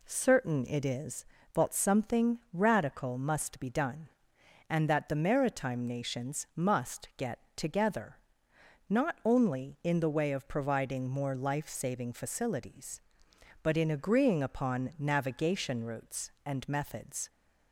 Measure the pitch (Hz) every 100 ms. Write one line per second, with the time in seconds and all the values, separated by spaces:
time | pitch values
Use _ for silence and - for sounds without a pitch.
0 | - - - 262 - 147 120 147 139 127
1 | 147 - - - _ - 151 - 202 208
2 | 208 233 233 240 _ 170 214 220 143 -
3 | 127 127 139 151 - - 131 139 139 151
4 | 156 _ _ _ - - _ 156 156 147
5 | - 151 170 262 254 - 131 123 120 120
6 | 117 123 123 147 - - 180 185 120 -
7 | - - 123 - _ - 160 190 214 120
8 | 104 - _ _ _ _ - _ _ 214
9 | 320 - 220 247 220 131 135 - 175 170
10 | 160 151 147 139 - 156 139 139 131 131
11 | 127 139 139 127 139 143 - - 127 127
12 | 123 - 127 - 240 147 - - - -
13 | _ _ _ _ - - 160 156 160 151
14 | 185 240 277 160 131 - 131 127 127 -
15 | 143 143 131 120 160 190 - 120 113 113
16 | - - - _ - 139 - 143 143 -
17 | - - - _ _ _ _